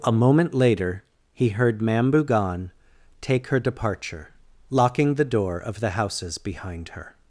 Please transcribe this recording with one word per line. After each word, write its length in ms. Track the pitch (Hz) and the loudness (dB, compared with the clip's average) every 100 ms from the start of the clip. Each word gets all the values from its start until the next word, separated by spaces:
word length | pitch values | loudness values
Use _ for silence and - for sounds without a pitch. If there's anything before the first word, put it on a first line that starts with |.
A 80 | - | 2
moment 440 | 113 123 151 170 | 4 6 6 4
later 480 | 135 127 98 90 92 _ _ _ | 2 2 2 -2 -6 _ _ _
he 180 | _ 123 | _ -2
heard 300 | 101 123 107 | 2 0 2
Ma'am 300 | 113 113 127 | 0 2 2
Bougon 640 | 151 147 113 95 90 90 _ _ _ _ _ | 2 2 2 2 -4 -10 _ _ _ _ _
take 260 | - 127 - | -2 -2 0
her 120 | 131 | -2
departure, 760 | 123 - 113 95 - 80 73 - - - - | -2 -2 -4 -4 -10 -12 -16 -20 -20 -20 -2
locking 420 | 131 123 123 147 | 2 2 4 0
the 120 | 143 | 2
door 340 | 143 117 95 85 | 0 0 0 -4
of 200 | - 101 | -6 -4
the 120 | 110 | -2
houses 480 | 95 104 - 90 - | -2 -4 -4 -8 -8
behind 500 | 104 - 95 85 82 | -8 -8 -10 -10 -12
her. 260 | - - _ _ | -14 -16 _ _